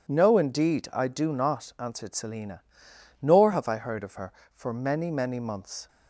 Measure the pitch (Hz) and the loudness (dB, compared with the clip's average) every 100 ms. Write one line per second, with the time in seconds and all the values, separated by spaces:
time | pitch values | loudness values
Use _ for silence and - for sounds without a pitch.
0 | - 147 196 226 147 123 160 147 - - | -2 4 6 6 2 2 2 0 -4 -4
1 | 131 127 160 135 135 131 - - 120 117 | -4 -2 -2 0 -2 -2 -10 -10 -10 -10
2 | 104 - 110 110 104 90 _ _ - - | -10 -10 -10 -10 -10 -12 _ _ -20 -20
3 | - _ 139 180 214 180 120 110 120 110 | -20 _ 6 8 8 2 -2 -4 -4 -6
4 | 98 - 92 _ _ _ 127 117 135 151 | -8 -10 -12 _ _ _ -8 -4 -2 -2
5 | 170 147 127 123 117 101 92 - - _ | -2 -2 -4 -4 -6 -8 -10 -16 -16 _